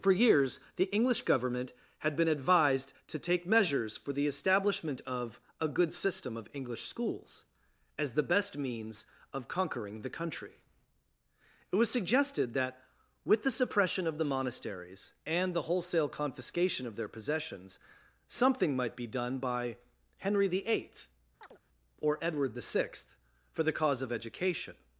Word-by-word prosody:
For 195 - +5
years 185 - +5 0.2
the 185 - +4
English 225 +5 +3
government 125 0 0 0.3
had 155 -1 -1
been 165 +1 +2
advised 145 -3 +3
to 155 - -1
take 175 +3 +2
measures 175 - +3
for 140 - -6
the 140 +1 0
establishment 185 -1 +2
of 120 -2 -5 0.2
a 160 - +2
good 160 +3 +1
system 130 -11 +2
of 115 -2 -9
English 130 -4 -3
schools - - -4 0.5
as 145 -4 -1
the 150 +3 0
best 200 -2 +4
means 110 -5 -4 0.3
of 135 -3 -7
conquering 120 - -3
the - - -6
country. 165 -2 -5 1.2
It - - 0
was 225 +2 +5
suggested 250 - +2
that 130 -1 -1 0.4
with 215 0 +3
the 270 - +3
suppression 200 -8 +3
of 160 -2 -2
the 160 - 0
monasteries 105 -9 -4
and 180 +3 +1
the 170 - -1
wholesale 170 -3 +1
confiscation 145 +1 -1
of 115 - -9
their 115 -1 -4
possessions 110 - -4 0.5
something 255 - +4
might 125 -3 -2
be 120 -1 -7
done 125 +3 -3
by 125 -2 -3 0.4
Henry 200 0 +2
the 190 +1 -2
Eighth. 225 - -2 0.9
or 150 0 0
Edward 145 -8 -1
the 120 - -7
Sixth. - - 0 0.4
for 160 - -1
the 160 - 0
cause 140 -4 +2
of 125 -2 -4
education. 120 +10 -2
150 Hz, 150 wpm, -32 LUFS, 125-185 Hz, 1.2 s, For